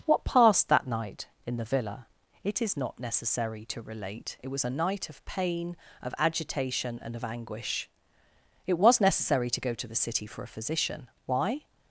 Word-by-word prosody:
What 310 - +4
passed 230 -6 +7
that - - +5
night 115 -4 -5 0.2
in 120 0 -3
the 115 - -4
villa 115 -1 -3 0.4
it 205 +5 -1
is 220 -3 +1
not 130 -6 -4
necessary 115 -2 -1
to 115 0 -6
relate; 110 -1 -8
it 130 - -9
was 135 -1 -1
a - - -1
night 170 +8 -1
of 155 - -16
pain, 175 -2 -3 0.3
of 125 - -6
agitation, 135 -6 0
and 115 +1 -8
of 115 - -8
anguish. 115 0 -4 0.8
It 180 -2 +1
was 235 +5 +9
necessary 165 - +3
to - - +1
go 125 -2 -1
to 120 - -6
the 115 - -12
city 115 -2 +1
for 115 +3 -10
a - - -10
physician; 125 +3 -2 0.2
why? 195 - 0
125 Hz, 180 wpm, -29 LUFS, 115-170 Hz, 0.8 s, was